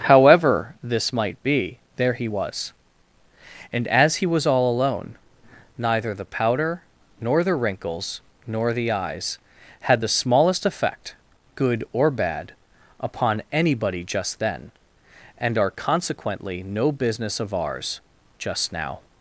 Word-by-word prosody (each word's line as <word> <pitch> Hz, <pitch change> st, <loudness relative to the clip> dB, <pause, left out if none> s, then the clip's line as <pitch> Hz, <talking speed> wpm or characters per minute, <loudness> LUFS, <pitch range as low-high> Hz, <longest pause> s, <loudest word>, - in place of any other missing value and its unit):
However 140 Hz, +4 st, +8 dB
this 120 Hz, +1 st, 0 dB
might 110 Hz, -6 st, -2 dB
be, 135 Hz, -2 st, 0 dB, 0.2 s
there 125 Hz, 0 st, +2 dB
he 120 Hz, -1 st, -5 dB
was; 105 Hz, -3 st, -4 dB, 1.0 s
and 120 Hz, 0 st, -1 dB
as 145 Hz, +6 st, +6 dB
he 195 Hz, -, -1 dB
was 165 Hz, -4 st, +1 dB
all 125 Hz, -1 st, +4 dB
alone, 130 Hz, +2 st, -1 dB, 0.6 s
neither 115 Hz, -2 st, 0 dB
the -, -, -12 dB
powder, 155 Hz, +10 st, 0 dB, 0.4 s
nor 135 Hz, +9 st, +2 dB
the 185 Hz, 0 st, +1 dB
wrinkles, 100 Hz, -, -3 dB, 0.3 s
nor 115 Hz, +1 st, -1 dB
the 115 Hz, -1 st, -1 dB
eyes, -, -, -3 dB, 0.4 s
had -, -, +4 dB
the 110 Hz, -, -2 dB
smallest 160 Hz, -, +4 dB
effect, 200 Hz, -, -4 dB, 0.4 s
good 120 Hz, -4 st, 0 dB
or 155 Hz, -, +3 dB
bad, 125 Hz, -, -3 dB, 0.5 s
upon 110 Hz, -1 st, -1 dB
anybody 140 Hz, -, 0 dB
just 90 Hz, -, -3 dB
then, -, -, -4 dB, 0.7 s
and -, -, -2 dB
are -, -, +2 dB
consequently 90 Hz, -2 st, -2 dB
no 105 Hz, +10 st, 0 dB
business 115 Hz, -6 st, -2 dB
of 110 Hz, -3 st, -5 dB
ours -, -, -3 dB, 0.4 s
just -, -, -1 dB
now. -, -, -6 dB
120 Hz, 130 wpm, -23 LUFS, 110-145 Hz, 1.0 s, However